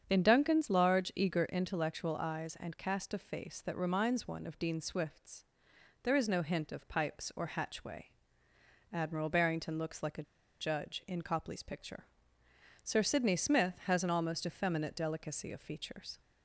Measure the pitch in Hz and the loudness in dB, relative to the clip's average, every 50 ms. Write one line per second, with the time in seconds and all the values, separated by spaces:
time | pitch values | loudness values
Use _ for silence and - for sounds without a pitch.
0 | _ - 196 190 170 208 233 269 294 - 320 320 302 - 190 180 180 185 185 190 | _ 2 2 6 8 8 8 8 8 6 4 4 4 4 4 6 6 6 6 4
1 | 180 - - - 196 180 - 175 160 - - 180 185 - 202 170 160 160 - - | 2 0 0 0 0 2 4 2 0 2 0 -2 -2 -2 0 -2 -2 -2 -2 -4
2 | - 165 151 - 160 160 156 160 160 160 - - - 170 165 - - 190 196 196 | -4 -2 -2 -2 -2 -2 -2 -4 -6 -8 -10 -8 -10 -10 -10 -6 -4 -4 -2 -2
3 | - - - 190 - - - - - 160 - - - - - - 180 175 180 190 | -4 -6 -6 -8 -6 -6 -6 -6 -6 -8 -12 -8 -8 -6 -4 -2 -2 0 2 2
4 | 214 240 254 226 - - 160 160 160 165 156 _ - 170 160 160 - - - 185 | 2 0 0 -2 -4 -6 -8 -8 -8 -10 -8 _ -4 -4 -4 -4 -6 -4 -4 -4
5 | 160 147 - - _ - - - _ _ _ _ _ _ _ - - - _ _ | -4 -4 -6 -18 _ -20 -20 -20 _ _ _ _ _ _ _ -20 -20 -20 _ _
6 | - 240 277 285 233 220 190 175 160 139 180 160 151 - - 139 - _ - 165 | 0 2 2 2 4 2 2 0 2 0 0 -2 -2 -4 -8 -12 -12 _ -2 -2
7 | 156 - - - - - - - 170 156 - 170 151 - - - - - 82 - | -2 -2 -4 -8 -12 -10 -6 -6 -6 -4 -4 -4 -4 -4 -8 -12 -10 -10 -12 -12
8 | - _ _ _ _ _ _ _ _ _ _ _ _ - _ _ _ _ 214 170 | -14 _ _ _ _ _ _ _ _ _ _ _ _ -20 _ _ _ _ -4 -4
9 | 160 156 165 156 156 156 160 175 170 165 160 165 - - 160 160 160 156 - - | -4 -2 -2 -4 -2 0 2 2 2 2 0 -2 -4 -4 -4 -4 -4 -6 -6 -6
10 | - 151 _ - 147 _ _ _ _ _ _ _ - 156 156 147 - - - - | -6 -6 _ -8 -12 _ _ _ _ _ _ _ -4 -2 -2 -2 -4 -8 -10 -12
11 | - - 180 175 160 - 170 160 - - - - - - 143 - - - - - | -8 -6 -6 -6 -2 -2 -2 -2 -2 -6 -10 -10 -8 -10 -10 -10 -10 -12 -14 -14
12 | - _ _ _ _ _ _ _ _ _ _ _ - - - - _ - - 220 | -14 _ _ _ _ _ _ _ _ _ _ _ -20 -20 -20 -14 _ 0 2 2
13 | 208 - - 285 240 214 180 165 - - 294 262 180 185 180 - - - 180 175 | 2 4 2 4 4 4 2 2 2 4 4 4 4 2 -2 -6 0 2 2 2
14 | 185 175 170 170 165 165 165 - - 175 - - - 185 165 156 156 143 - - | 4 2 2 2 0 0 -2 -2 -4 -6 -4 -2 -2 0 0 0 -2 -4 -4 -4
15 | 160 156 156 160 - 151 147 - - - 104 - - - 151 156 - - - - | -2 -2 -2 -4 -6 -8 -8 -8 -8 -8 -10 -10 -10 -10 -10 -8 -8 -12 -12 -14
16 | - - - - _ _ _ _ | -12 -14 -14 -14 _ _ _ _